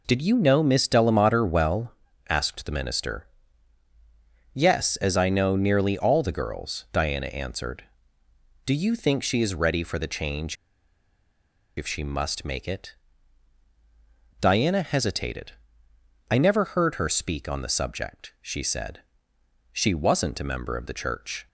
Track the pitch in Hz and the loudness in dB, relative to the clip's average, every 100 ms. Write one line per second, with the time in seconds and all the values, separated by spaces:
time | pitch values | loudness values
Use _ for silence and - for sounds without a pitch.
0 | - 127 165 247 143 139 156 131 - 120 | 0 0 2 4 6 6 6 2 4 4
1 | 113 110 107 117 104 82 78 85 117 _ | 6 6 6 4 2 2 2 0 -6 _
2 | _ _ - 78 - - - 76 65 - | _ _ -2 -2 -2 -6 -6 -6 -4 -6
3 | 64 53 - _ _ _ _ _ _ - | -6 -8 -12 _ _ _ _ _ _ -20
4 | - _ _ _ _ 135 170 - - - | -20 _ _ _ _ 2 2 2 -2 -2
5 | 98 90 92 98 95 95 98 101 98 101 | 0 2 2 4 2 2 4 4 2 2
6 | 104 151 113 78 57 50 - - - 90 | 2 2 0 -2 -4 -6 -8 -12 -4 0
7 | 78 69 65 71 65 - 62 64 - _ | 0 -2 -4 -6 -8 -6 -8 -10 -16 _
8 | _ _ _ _ _ _ - 143 202 233 | _ _ _ _ _ _ -2 0 0 0
9 | 151 139 - 123 110 85 82 82 82 80 | 0 0 0 0 0 2 2 2 -2 -4
10 | 76 - 76 73 80 - _ _ _ _ | -4 -4 -4 -4 -6 -8 _ _ _ _
11 | _ _ _ _ _ _ _ - 71 - | _ _ _ _ _ _ _ -10 -8 -6
12 | 73 69 76 - 73 65 - 95 - - | -4 -2 -4 -4 -6 -6 -6 -8 -10 -20
13 | _ _ _ _ _ _ _ _ _ _ | _ _ _ _ _ _ _ _ _ _
14 | _ _ _ - 92 101 151 196 156 143 | _ _ _ 0 2 4 2 0 0 0
15 | 117 - 62 - - - _ _ _ _ | 0 -4 -6 -8 -14 -20 _ _ _ _
16 | _ _ _ 123 175 208 190 - 165 - | _ _ _ 4 4 2 0 0 -2 0
17 | 78 - - 76 73 69 62 - 64 - | -2 -2 -4 -6 -4 -6 -4 -4 -4 -6
18 | - - - _ - - 65 - 53 - | -10 -10 -20 _ -10 -6 -4 -6 -8 -12
19 | _ _ _ _ _ _ _ - 110 82 | _ _ _ _ _ _ _ -2 0 2
20 | 90 175 78 - 71 64 60 60 60 58 | 2 2 0 -4 -6 -4 -4 -6 -8 -8
21 | - 53 - - - | -6 -8 -10 -12 -12